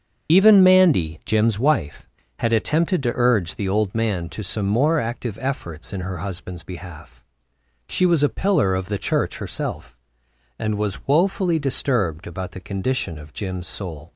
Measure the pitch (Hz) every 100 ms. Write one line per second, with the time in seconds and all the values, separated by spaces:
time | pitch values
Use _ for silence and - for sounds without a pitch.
0 | _ _ - 180 208 202 185 185 185 104
1 | 80 80 - 107 113 104 139 143 76 -
2 | - _ _ - 120 113 - 160 170 175
3 | 120 120 120 113 85 - 98 104 104 110
4 | 113 92 85 - 104 110 98 110 151 160
5 | 113 120 117 107 131 135 - 78 - 95
6 | 92 90 98 92 - 90 - 87 90 80
7 | - - _ _ _ _ _ _ - -
8 | 180 160 143 - 196 180 98 92 92 101
9 | - 151 95 - 98 - 139 85 - _
10 | _ _ _ _ _ - 107 104 104 -
11 | - 151 190 - 185 165 135 - - 127
12 | 87 78 - 87 92 95 - 98 110 131
13 | - 78 73 - 95 92 90 - 95 78
14 | -